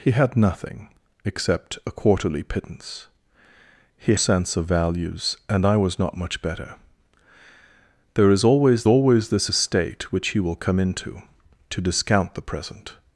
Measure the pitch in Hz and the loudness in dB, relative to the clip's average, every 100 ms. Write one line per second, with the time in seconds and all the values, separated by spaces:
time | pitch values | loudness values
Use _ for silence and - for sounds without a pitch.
0 | - 120 127 117 104 - - - - _ | 2 2 2 2 2 0 -12 -14 -18 _
1 | _ _ 104 - - 85 _ - - - | _ _ -8 -4 -2 -2 _ -12 -12 0
2 | 113 95 92 76 - - - - - - | 2 2 0 -4 -6 -8 -8 -18 -16 -18
3 | - _ _ _ _ _ _ _ _ _ | -20 _ _ _ _ _ _ _ _ _
4 | - 101 - 92 87 - 82 87 85 87 | 0 2 2 0 0 -4 0 0 0 -2
5 | 85 85 - - - 101 98 104 95 - | -6 -6 -8 -8 -2 0 2 2 0 0
6 | 92 - 87 - 85 80 69 - _ _ | -4 -4 -8 -6 -6 -8 -12 -18 _ _
7 | _ _ _ _ - - _ _ _ _ | _ _ _ _ -20 -20 _ _ _ _
8 | _ - 101 98 113 139 139 120 - 135 | _ 4 4 6 4 4 4 4 4 4
9 | 135 117 110 101 - - - 95 82 - | 4 2 2 -2 -2 -4 0 -2 -2 -8
10 | - 95 - 107 87 85 - 92 92 87 | -6 -4 -2 -2 -2 -2 0 0 0 -4
11 | - 90 - _ _ _ _ - 92 85 | -10 -14 -20 _ _ _ _ -6 -4 -4
12 | - 104 85 - - 78 - - - - | 0 0 0 -8 -10 -10 -12 -16 -20 -20
13 | _ | _